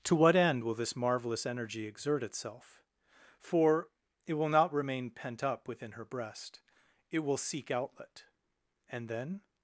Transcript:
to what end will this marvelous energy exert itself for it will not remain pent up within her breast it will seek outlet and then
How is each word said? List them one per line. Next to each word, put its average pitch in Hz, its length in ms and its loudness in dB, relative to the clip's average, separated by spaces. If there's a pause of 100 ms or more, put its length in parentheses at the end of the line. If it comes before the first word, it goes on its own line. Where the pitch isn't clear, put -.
to 180 100 4
what 165 200 8
end 160 280 4
will 113 140 -2
this 117 200 -4
marvelous 120 500 0
energy 113 400 -6
exert 123 380 -2
itself - 600 -12 (540)
for 160 520 2 (360)
it 170 80 -4
will 151 160 0
not 156 240 6
remain 131 360 -2
pent 120 340 -8
up 131 240 -2
within 113 260 -10
her 113 120 -14
breast - 560 -10 (480)
it 165 100 0
will 143 180 0
seek - 320 -6
outlet - 560 -6 (640)
and 120 200 -8
then 139 320 -6 (220)